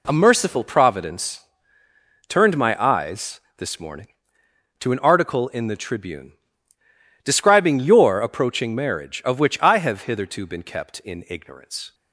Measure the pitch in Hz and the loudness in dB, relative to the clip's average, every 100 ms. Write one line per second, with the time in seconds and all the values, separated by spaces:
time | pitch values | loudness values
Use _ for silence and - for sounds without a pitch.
0 | - 156 214 240 185 135 - 156 127 98 | -2 4 4 4 0 -4 0 4 4 2
1 | 82 87 - - _ _ _ _ _ _ | -10 -8 -10 -12 _ _ _ _ _ _
2 | _ _ _ 175 214 156 117 107 123 107 | _ _ _ 2 2 4 0 2 0 0
3 | 73 95 - - _ _ 90 - 80 76 | -4 -10 -12 -14 _ _ -10 -10 -12 -14
4 | 107 _ _ _ _ _ _ _ 127 127 | -18 _ _ _ _ _ _ _ -4 2
5 | 143 175 165 135 127 120 113 104 - 113 | 4 4 2 -2 -4 -4 -6 -6 -6 -8
6 | 95 73 67 _ _ _ _ _ _ _ | -8 -12 -16 _ _ _ _ _ _ _
7 | _ _ - 139 202 202 175 139 135 226 | _ _ -4 2 6 6 4 0 4 6
8 | 131 95 120 - 127 - 117 113 143 87 | 6 2 -4 -4 -4 -4 -6 -6 -6 -6
9 | 69 - 127 127 151 - 170 214 160 101 | -8 -6 -4 0 -2 2 2 2 0 -4
10 | - 110 95 - 92 87 - 85 73 - | -6 -6 -6 -8 -10 -12 -10 -12 -12 -16
11 | 104 87 - 87 - 67 _ - - _ | -14 -14 -12 -14 -14 -20 _ -16 -16 _
12 | _ | _